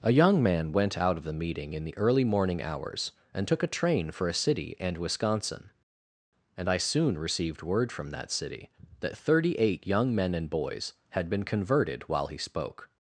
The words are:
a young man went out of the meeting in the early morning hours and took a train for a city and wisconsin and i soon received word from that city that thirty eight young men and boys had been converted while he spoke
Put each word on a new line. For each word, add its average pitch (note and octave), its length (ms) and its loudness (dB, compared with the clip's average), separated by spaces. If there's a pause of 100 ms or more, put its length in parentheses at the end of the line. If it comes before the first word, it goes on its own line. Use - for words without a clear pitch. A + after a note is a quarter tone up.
a A2+ 80 4
young E3+ 300 6
man E2 300 2
went G2 260 2
out F2+ 200 2
of E2 60 -10
the D#2+ 100 -4
meeting D#2 400 -4
in D#2 100 -6
the D#2+ 120 -8
early B2 280 4
morning G2 380 2
hours - 500 -6 (220)
and F#2+ 140 -2
took D#3+ 140 2
a E3+ 60 0
train B2+ 420 0
for F2 180 -2
a E2+ 60 0
city - 460 0
and F2+ 180 -2
wisconsin G#2+ 720 -2 (880)
and F2+ 100 -2
i F#2 100 2
soon C#3+ 400 0
received D#2+ 440 -4
word F2+ 300 0
from D2 180 -8
that - 220 -8
city - 400 -8 (300)
that - 160 -4
thirty E3 380 2
eight G#2+ 300 2
young A2 300 2
men F#2 180 2
and E2 160 -2
boys D2+ 440 -4 (160)
had F2 200 -2
been G2 140 -2
converted G2 680 0
while D2 180 0
he C#2+ 100 -10
spoke - 520 -6 (160)